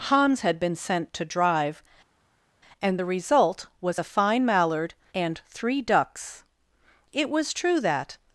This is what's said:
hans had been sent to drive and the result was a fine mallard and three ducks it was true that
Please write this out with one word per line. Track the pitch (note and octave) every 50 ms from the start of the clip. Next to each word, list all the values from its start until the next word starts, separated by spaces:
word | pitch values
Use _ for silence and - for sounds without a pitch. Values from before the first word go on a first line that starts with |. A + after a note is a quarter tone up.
| -
hans | - C#4 C#4 C#4 C#4 C4+ -
had | - F3+ E3 E3
been | F3+ F3 E3+
sent | - - - F#3 F3 E3 - -
to | - E3+
drive | D#3+ - F3 F3 F3 E3 D#3 D3 D3 D#3 - _ _ _ _ _ _ _ _ _ _ _ _ _ _ _ _ _ - - _
and | - G3 F#3
the | F3+ F#3
result | F3+ F#3 F#3+ E3+ - D4 - - E3 F#3+ - - - _ _
was | - F3+ E3+ -
a | D#3+
fine | - - G#3+ G3+ G#3 A3 B3+ B3+
mallard | A#3+ G#3 F#3 E3+ E3 D#3+ D#3 E3 E3 - _ _ _ -
and | F#3+ F3 E3 E3 - _ _
three | - - - A#3 C4+ C#4
ducks | A#3+ - G#3 D#3+ C3+ - _ - - - - - _ _ _ _ _ _ _ _ _ _ _ _ _ _
it | - C4+ D4+ A#3
was | D4 D#4 D4+ -
true | - - - F4 F4 D#4+
that | A3+ F3 D3 C3 C#3 - - _ _ _